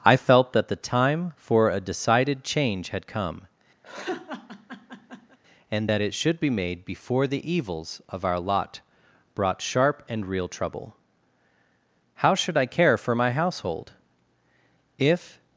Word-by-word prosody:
I 130 - +9
felt 125 0 +6
that 110 - +3
the - - -3
time 150 +8 0
for 110 -2 +3
a 100 - -1
decided 115 +8 +1
change 115 - -1
had - - -7
come, - - -6 2.2
and 105 0 -2
that 105 -1 +1
it 105 -1 -1
should 165 +2 0
be 150 - +1
made 90 -5 -3
before 130 +2 -1
the 140 +4 -4
evils 85 - -4
of 95 0 -10
our 90 -1 0
lot 100 +2 -2 0.5
brought 95 -2 -1
sharp 140 +3 +2
and 110 -4 -5
real 95 -1 -3
trouble. - - -8 1.2
How - - +5
should 185 -2 -1
I 130 - +4
care 170 +7 +5
for 120 - -2
my 120 +1 +2
household? 165 +6 -3 1.1
If 165 - +1
125 Hz, 140 wpm, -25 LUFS, 95-145 Hz, 2.2 s, I